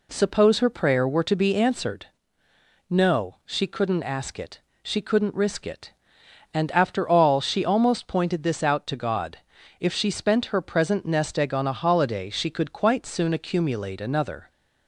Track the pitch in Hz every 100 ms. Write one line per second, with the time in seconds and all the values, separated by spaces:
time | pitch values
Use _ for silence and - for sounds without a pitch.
0 | _ - 196 - 214 220 247 - 156 127
1 | 131 156 165 190 196 196 240 240 110 95
2 | - _ _ _ _ _ _ _ _ 180
3 | 185 135 92 _ - - 196 - 190 175
4 | 127 135 123 - 85 - _ _ - 214
5 | - 214 208 - 202 - 180 - - _
6 | _ _ - - _ 156 156 170 185 -
7 | 175 170 156 139 - 202 175 208 240 240
8 | - 180 175 170 160 156 151 143 - 127
9 | 120 110 82 - _ _ - _ 175 -
10 | 208 - - 226 - 196 - 170 160 202
11 | 160 160 151 - 143 135 135 127 170 175
12 | 135 104 95 - 127 - 156 - 214 254
13 | - - 165 160 - 180 160 113 98 95
14 | 107 151 113 73 - _ _ _